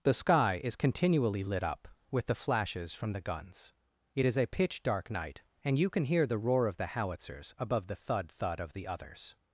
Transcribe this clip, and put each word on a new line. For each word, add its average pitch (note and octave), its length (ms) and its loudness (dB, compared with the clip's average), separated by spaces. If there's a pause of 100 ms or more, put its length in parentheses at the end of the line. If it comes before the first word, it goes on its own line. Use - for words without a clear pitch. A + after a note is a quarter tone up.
The C3+ 120 6
sky A2+ 480 4
is A#2 120 -2
continually C3 680 2
lit G2 200 0
up D#2 240 -4 (220)
with B2+ 160 0
the - 80 0
flashes G2+ 640 -2
from A2 180 -4
the G2 80 -6
guns F2 500 -8 (440)
it C3+ 100 2
is B2+ 140 2
a B2 80 2
pitch - 360 -2
dark G2+ 280 -2
night E2 320 -6 (200)
and C#3 160 2
you F#3 120 4
can D#3+ 160 0
hear D#3+ 200 4
the A2+ 120 0
roar B2 280 4
of F#2+ 120 -2
the F2+ 140 -4
howitzers - 680 -6
above A2+ 280 -2
the F#2+ 140 -6
thud G2 320 -4
thud F2 280 -4
of E2 120 -8
the F#2+ 160 -10
others. - 480 -10 (180)